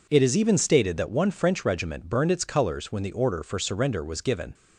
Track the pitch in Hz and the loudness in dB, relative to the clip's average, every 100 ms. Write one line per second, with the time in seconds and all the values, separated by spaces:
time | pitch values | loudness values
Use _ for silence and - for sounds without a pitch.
0 | _ 147 131 151 226 180 - 156 95 85 | _ 4 4 4 2 2 4 4 4 -2
1 | 92 117 196 - 170 190 117 92 85 71 | -2 0 0 0 0 0 -2 -2 -4 -8
2 | 85 120 160 180 - 151 107 71 - 101 | -4 -2 0 -2 -2 0 0 -2 -6 -6
3 | 98 - 127 85 - 95 - 95 139 98 | -6 -2 -2 -2 -6 -6 -4 -2 -2 -2
4 | 76 80 - 98 65 - _ | -6 -4 -4 -4 -6 -14 _